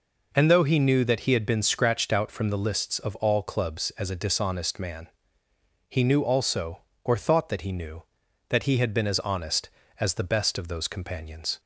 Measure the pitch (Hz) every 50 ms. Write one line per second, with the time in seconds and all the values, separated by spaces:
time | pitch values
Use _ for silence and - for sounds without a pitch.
0 | _ _ _ _ _ _ _ 143 147 156 170 180 160 135 165 151 139 135 131 131
1 | 127 120 117 110 - - 127 117 107 110 117 110 104 - - - 127 117 117 -
2 | - - 110 101 107 - - - 107 104 101 98 101 110 101 - - - - -
3 | - 107 95 - - 107 107 104 98 - - 110 92 82 80 - - - - -
4 | 107 90 95 87 - 98 - - 107 95 92 90 85 - - - 92 87 80 80
5 | 92 - _ _ _ _ _ _ _ _ _ _ _ _ _ _ _ _ - 135
6 | 123 127 139 143 - 113 127 135 120 - - 101 85 82 87 - _ _ _ _
7 | _ - 120 110 - - 156 165 156 - 104 92 - 98 92 87 82 76 78 85
8 | - _ _ _ _ _ _ _ _ _ - 117 - 139 135 120 123 110 101 117
9 | 107 104 95 95 - 101 98 90 82 76 - - - - _ _ _ _ _ -
10 | 110 98 - - 95 85 110 107 101 - - - 87 85 87 82 80 - - 95
11 | 90 - 90 80 78 78 78 80 78 - - - _